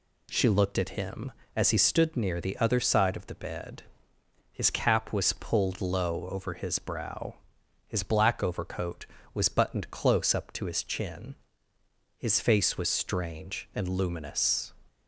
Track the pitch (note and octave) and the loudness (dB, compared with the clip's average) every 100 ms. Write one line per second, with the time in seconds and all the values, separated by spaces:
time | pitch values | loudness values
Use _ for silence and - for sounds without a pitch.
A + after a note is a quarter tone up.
0 | _ _ - - A#2+ G2+ G2 - F#2+ - | _ _ -8 2 4 6 4 2 -2 -4
1 | G2 F#2+ A2 - - - G#2+ G#2+ - - | -6 -6 -10 -12 -6 0 2 4 2 4
2 | D#3+ C3+ G2+ F2 F#2+ - A2+ B2 - A#2 | 2 2 0 0 -4 0 2 2 2 2
3 | F#2+ F#2 - - E2 E2 - - - - | 2 0 -10 -10 -8 -8 -8 -12 -16 -20
4 | _ _ _ _ _ - A2+ - - A2 | _ _ _ _ _ -2 -2 2 2 2
5 | - G#2 - - - A2 F#2+ F2+ F#2 F#2 | 2 0 0 -2 0 2 2 0 0 0
6 | F2 E2+ F2+ F#2+ F#2 E2+ F#2 - - E2 | 0 -2 -4 -6 -6 -6 -4 -4 -6 -6
7 | D#2+ - - - - _ _ _ _ G#2 | -6 -8 -10 -12 -20 _ _ _ _ -6
8 | - G#2+ A2 - F#2+ F2 E2 - F2 - | 0 4 4 4 -2 -2 -6 -4 -4 -4
9 | - - - G#2+ - - A2+ G#2+ - - | -14 -18 -10 -2 0 2 2 0 -6 0
10 | C3 G#2 - F#2 - - F#2 - - - | 4 4 2 -2 -4 -6 -4 -4 -4 -6
11 | F#2 E2 B2+ - _ _ _ _ _ _ | -6 -6 -12 -14 _ _ _ _ _ _
12 | _ _ A#2 - - G#2+ - - F2 - | _ _ -2 0 4 4 4 -2 -2 -2
13 | - F#2 E2+ D#2+ F2 - - - F#2 F#2 | -2 -2 -2 -6 -8 -10 -6 -4 0 2
14 | F#2 E2+ D2 - - - - - - _ | 0 -2 -6 -2 0 -2 -4 -16 -20 _